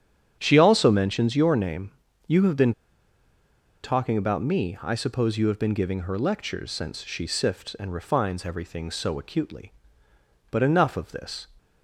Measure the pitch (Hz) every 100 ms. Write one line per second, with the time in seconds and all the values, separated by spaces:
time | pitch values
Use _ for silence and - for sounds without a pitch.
0 | _ _ _ _ - 143 180 220 123 101
1 | 98 - 117 127 160 139 92 80 101 _
2 | _ _ - 170 196 139 127 - _ _
3 | _ _ _ _ _ _ _ _ - 127
4 | 123 110 101 95 117 185 90 95 78 113
5 | - 127 117 107 110 104 110 104 90 95
6 | 87 98 151 214 - 90 - - 80 -
7 | - - 85 - 123 92 - - 98 87
8 | - 143 101 90 87 85 - 85 82 -
9 | 98 73 - 165 147 58 - _ _ _
10 | _ _ _ _ _ 113 131 170 147 92
11 | 85 - - - - - _ _